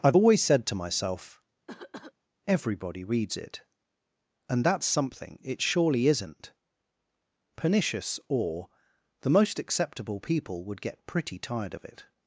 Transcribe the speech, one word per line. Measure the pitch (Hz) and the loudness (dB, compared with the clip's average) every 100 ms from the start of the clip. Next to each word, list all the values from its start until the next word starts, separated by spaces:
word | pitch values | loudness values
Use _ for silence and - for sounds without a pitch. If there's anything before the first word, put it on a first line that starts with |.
I've | 143 165 | 8 8
always | 220 214 | 8 6
said | - 139 - | 6 4 4
to | 98 | -4
myself, | 87 - 95 92 - - _ _ - - - - - _ _ _ - | -4 -2 -2 -4 -10 -20 _ _ -20 -18 -16 -18 -20 _ _ _ -2
"Everybody | 190 117 98 90 87 | 0 0 -4 -6 -8
reads | 92 117 104 - | -2 0 0 -6
it | - - _ _ _ _ _ _ _ _ - | -10 -16 _ _ _ _ _ _ _ _ -4
and | 123 | 0
that's | 135 190 - | 2 0 0
something | 151 135 - - - | 0 -2 -6 -16 -12
it | - 131 | -10 -4
surely | - 175 165 127 131 | -2 2 2 4 4
isn't | 139 85 - - _ _ _ _ _ _ _ _ _ _ - | 2 -4 -14 -20 _ _ _ _ _ _ _ _ _ _ -4
pernicious, | 165 208 - 101 - - _ | 0 2 0 -4 -6 -10 _
or | 131 90 82 90 _ _ _ _ _ | -2 0 -4 -10 _ _ _ _ _
the | 127 | 2
most | 175 214 - | 4 4 0
acceptable | - - 156 - 110 101 | -4 -4 -4 -6 -8 -8
people | - 160 - 87 | -2 -4 -2 -8
would | 95 98 | -8 -8
get | 113 - | -8 -10
pretty | - 175 - 92 | -6 -6 -6 -12
tired | - 120 98 | -6 -6 -6
of | 82 | -8
it." | - - - _ | -14 -20 -20 _